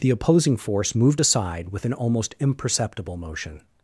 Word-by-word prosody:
The 130 - +2
opposing 150 +2 +3
force 105 +2 -3
moved 140 +7 +3
aside 90 - +1
with 100 +2 -9
an 120 - -2
almost 115 -3 -2
imperceptible 120 -9 -2
motion. 80 -2 -11
115 Hz, 155 wpm, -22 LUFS, 100-135 Hz, -, opposing